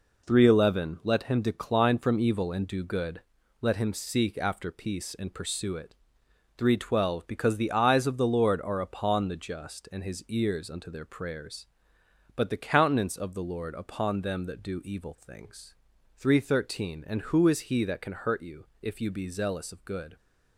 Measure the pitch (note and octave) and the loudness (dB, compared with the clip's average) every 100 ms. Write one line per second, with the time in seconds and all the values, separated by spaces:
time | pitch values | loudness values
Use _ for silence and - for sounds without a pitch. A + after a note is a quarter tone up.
0 | _ _ - A#2+ A#2+ G#2+ G#2 F#2+ E2 E2+ | _ _ 4 8 10 10 6 2 -4 -4
1 | G#2 A2+ - B2 A2 - - A2+ A#2 A#2+ | 0 0 2 0 0 -4 0 4 4 4
2 | B2+ A#2 A#2 G2+ F2 F#2 F#2+ F#2+ F2 G2 | 2 2 2 0 -2 -2 -2 -4 -4 -4
3 | E2+ E2+ _ _ _ _ A#2+ G2+ A2 G2+ | -4 -8 _ _ _ _ -2 0 -2 -4
4 | - B2 A2 - G2+ - F2+ - G#2+ F#2+ | -2 2 2 0 -4 -2 -8 -6 -6 -6
5 | - - F#2+ - G2 - G2+ E2+ D2 _ | -6 -8 -10 -6 -6 -4 -4 -6 -10 _
6 | _ _ _ _ _ - A#2+ A#2 - A2+ | _ _ _ _ _ 0 4 4 2 2
7 | F#2+ E2+ - A2 A2+ G#2+ A2+ A2 A#2+ C3 | 2 -2 -8 0 0 2 0 2 4 4
8 | C3 B2+ A#2+ A#2 A2+ F#2 G2+ G2 F#2 - | 2 0 2 4 4 2 0 -4 -4 -2
9 | G#2 G#2 G2 E2+ - E2 D2+ - - F#2+ | 2 2 0 -6 -8 -10 -10 -16 -12 -8
10 | F#2 F2 - A2+ A2 E2+ - F2+ E2+ E2 | -8 -8 -6 -2 0 -2 -6 -12 -10 -14
11 | D#2 - F2 D#2 D2 - - _ _ _ | -14 -10 -8 -8 -12 -16 -18 _ _ _
12 | _ _ _ - G#2+ - - D3 D#3 C3+ | _ _ _ -4 -4 -4 0 2 4 2
13 | F#2+ - G2 F#2+ F2+ E2+ E2 D#2 G2 - | -2 -6 -8 -6 -6 -6 -8 -10 -12 -4
14 | G#2+ G2+ G2 F#2 F2+ C#2+ G2+ F#2 - G2 | -2 -2 -4 -6 -6 -8 -8 -8 -8 -10
15 | E2 - - A1+ - - - _ _ _ | -10 -16 -18 -18 -18 -20 -20 _ _ _
16 | _ _ C3+ C#3 - C3+ - - G2 D#2 | _ _ 2 2 4 0 0 -6 -6 -8
17 | - G#2+ - D#3 E3+ D3+ - B2 G2 F2 | -6 -6 2 6 6 4 0 0 0 -2
18 | - F#2 - A2 F2 D#2 - _ A2 - | -8 -6 -4 -4 -6 -16 -20 _ -8 -4
19 | A2 G2 F#2 F2+ G#2 F2+ - - - F#2+ | -6 -4 -6 -4 -4 -4 -10 -16 -10 -8
20 | D#2 - _ _ _ | -10 -18 _ _ _